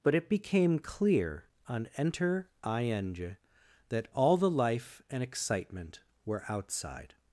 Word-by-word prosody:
But 145 - +6
it 165 0 +1
became 185 -5 +4
clear 155 - +1 0.2
on 115 -2 -5
enter 180 +5 0 0.2
ing 100 -6 -2 0.5
that 115 -1 -2
all 140 +7 +6
the 190 0 +4
life 120 -4 0
and 130 -2 -4
excitement 95 -8 -4 0.2
were 105 -2 -3
outside. 100 -2 -5
125 Hz, 125 wpm, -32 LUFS, 105-170 Hz, 0.5 s, But